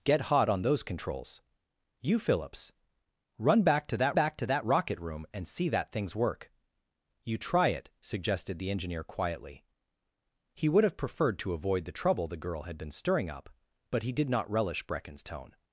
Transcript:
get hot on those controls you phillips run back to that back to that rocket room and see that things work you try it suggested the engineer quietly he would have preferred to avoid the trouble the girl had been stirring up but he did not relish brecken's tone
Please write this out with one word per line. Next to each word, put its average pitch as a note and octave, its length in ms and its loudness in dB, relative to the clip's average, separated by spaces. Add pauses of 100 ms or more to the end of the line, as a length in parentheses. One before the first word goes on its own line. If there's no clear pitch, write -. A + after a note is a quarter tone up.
get D3 280 4
hot B2+ 180 6
on F#2+ 140 2
those C3+ 180 2
controls D2 600 -6 (580)
you F#3+ 180 2
phillips E2+ 540 0 (680)
run D#3 240 6
back D3+ 260 4
to A#2+ 100 -2
that C3 200 2
back D#3 260 2
to A#2 100 -2
that B2+ 200 0
rocket B2+ 340 2
room D#2+ 320 -6
and F#2 160 -6
see F3 220 0
that G2+ 220 0
things G#2 240 -4
work G#2+ 360 -2 (720)
you A2+ 140 -2
try F3 300 2
it D#2+ 240 -2 (100)
suggested F#2+ 560 -2
the F#2 140 -4
engineer F2 320 -2
quietly D2+ 600 -6 (920)
he - 120 0
would F#3 180 6
have F#3+ 120 -2
preferred B2+ 420 0
to F#2 140 -2
avoid F#2 320 0
the E2+ 60 -8
trouble F#2 360 0
the E2 100 -6
girl D#2+ 260 -6
had E2 160 -8
been D#2 120 -8
stirring D3 380 0
up C#2 220 -12 (400)
but A#2 100 0
he A#2+ 120 -4
did C3+ 160 0
not A#2 200 0
relish G#2 380 0
brecken's D2+ 340 -6
tone C2+ 340 -10 (180)